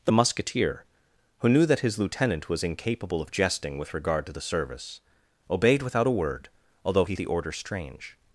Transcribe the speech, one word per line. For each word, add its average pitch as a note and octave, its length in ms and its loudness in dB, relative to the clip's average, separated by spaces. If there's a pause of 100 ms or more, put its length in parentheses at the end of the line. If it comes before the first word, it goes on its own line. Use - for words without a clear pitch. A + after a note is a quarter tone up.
The B2 60 4
musketeer, A2 720 2 (560)
who A#2 80 4
knew D3+ 180 6
that D3 140 4
his G#2+ 180 0
lieutenant G2 500 -2
was E2 140 -2
incapable F2 580 -4
of D2+ 80 -8
jesting E2+ 480 -2
with D2 160 -8
regard D#2 320 -2
to E2 60 -10
the D#2 100 -10
service, - 600 -6 (480)
obeyed A#2+ 340 4
without B2 240 0
a B2+ 100 2
word, D2 320 -4 (340)
although F#2+ 220 4
he F2+ 140 -2
the F2+ 120 -4
order E2 260 -2
strange. - 640 -10 (180)